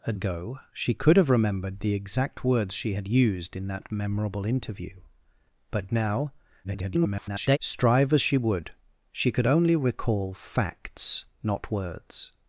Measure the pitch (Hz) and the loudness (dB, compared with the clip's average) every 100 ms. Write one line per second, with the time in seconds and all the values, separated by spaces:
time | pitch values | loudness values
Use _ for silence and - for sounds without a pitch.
0 | - 101 98 87 92 131 _ - - 107 | -4 -4 -4 -4 -6 -10 _ -6 -2 4
1 | 151 185 147 123 104 98 95 95 104 101 | 6 6 6 4 4 0 -4 -4 -2 -2
2 | 98 127 139 - 127 123 98 - 113 98 | -2 -2 -2 -2 0 0 0 -2 -2 -4
3 | 98 123 120 92 87 95 98 98 - 104 | 2 4 4 0 -6 -8 -6 -8 -6 -4
4 | 101 104 104 101 101 127 - 95 85 - | -2 -2 -2 -2 -2 -2 -4 -10 -10 -12
5 | - _ _ _ _ _ _ 104 95 117 | -20 _ _ _ _ _ _ -6 -2 -2
6 | 110 107 143 - _ _ 95 98 95 160 | 0 -2 -4 -8 _ _ -10 -6 -2 0
7 | 165 101 - 101 - 139 - - 120 127 | 0 0 -4 -2 0 0 0 2 4 4
8 | 139 147 - 135 113 92 80 - _ _ | 4 2 4 2 2 0 -4 -18 _ _
9 | _ - 127 120 117 156 170 165 127 - | _ -2 0 2 2 4 4 2 0 0
10 | - 104 95 95 - - 92 - - - | 0 0 -2 -8 -4 -2 -2 -6 -14 -2
11 | - - - _ 107 101 - 104 90 85 | -2 -2 -6 _ -4 -4 -2 -4 -4 -8
12 | _ - - _ | _ -10 -10 _